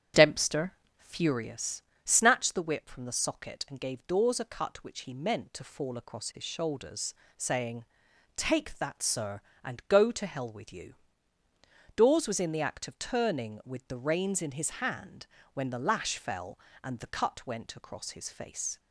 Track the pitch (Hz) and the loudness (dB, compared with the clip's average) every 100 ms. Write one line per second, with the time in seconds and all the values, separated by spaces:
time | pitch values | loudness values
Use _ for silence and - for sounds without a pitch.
0 | _ - 156 - - 151 180 _ _ _ | _ 10 10 8 0 0 -2 _ _ _
1 | - - 165 123 113 107 - - _ _ | -16 0 2 2 -4 -6 -6 -6 _ _
2 | - - 226 254 - - 165 147 - - | 4 6 8 6 0 -2 -2 -4 -6 -12
3 | 123 - - - - - - 135 135 131 | -6 -2 -2 -4 -14 -10 -10 -6 -6 -8
4 | - 185 233 247 226 - 160 - - - | 0 4 4 2 -6 -6 -6 -6 -14 -12
5 | - 127 175 202 95 - - - 135 120 | -12 -6 -2 -2 -4 -14 -16 -6 -6 -6
6 | - 110 - - - - 165 139 80 - | -10 -10 -10 -8 -8 -4 -4 -4 -8 -8
7 | - - - _ - 127 117 117 - _ | -8 -10 -20 _ -2 0 -2 -8 -14 _
8 | _ _ _ - - 311 - - 143 - | _ _ _ -6 2 2 0 -6 -6 -2
9 | - - 104 101 _ _ 131 123 _ 202 | -2 -2 -4 -8 _ _ -12 -12 _ 6
10 | 226 233 190 143 123 104 - 90 82 - | 6 2 -6 -6 -8 -10 -14 -14 -14 -18
11 | _ _ _ _ _ _ _ - - - | _ _ _ _ _ _ _ -20 -10 6
12 | 240 320 - 196 170 156 143 - - - | 8 8 4 0 0 0 -2 -4 -14 -10
13 | - 240 233 147 110 107 127 127 _ 123 | -2 0 2 0 -4 -10 -10 -10 _ -4
14 | 131 170 190 190 156 131 - - 254 156 | 0 2 2 -2 -4 -4 -4 -2 -4 -6
15 | - 127 - - - - 135 120 156 220 | -12 -18 -20 -20 -10 -4 -2 0 0 0
16 | - - - 95 87 - - - 131 120 | 0 -4 -4 -6 -6 -14 -20 -14 -10 -10
17 | - - - - - 113 - - - - | -8 -2 -2 -2 -8 -8 -8 -16 -14 -12
18 | - - - - - - - - _ | -12 -10 -14 -12 -12 -8 -8 -8 _